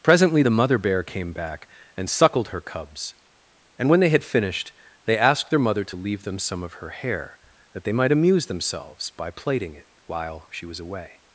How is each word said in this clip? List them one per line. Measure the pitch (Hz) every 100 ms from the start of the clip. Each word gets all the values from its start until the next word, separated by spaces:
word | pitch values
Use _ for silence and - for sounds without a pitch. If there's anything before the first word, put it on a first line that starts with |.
Presently | - 170 180 156
the | 131
mother | 110 127 123
bear | 101 95
came | 87 98 87
back | 85 82 78 - - - -
and | 95
suckled | - 160 135 107
her | 90
cubs, | - 85 78 78 - - _ _ _ _ _ -
and | 131
when | 175
they | 175
had | 151
finished | - 123 98 - - _ - _
they | - 110
asked | 123 147 -
their | 151
mother | 120 104
to | 98
leave | 90 98 104
them | 101 95
some | - 90
of | 87
her | - 82
hair | - 131 90 - - _ _ _
that | 98
they | 104
might | 113 131
amuse | 147 175 190 -
themselves | 90 - - 78 - -
by | - 82
plaiting | - - 131 87
it | 73 - _ -
while | 85 82 80 -
she | - 85
was | 82
away. | 85 95 80 - _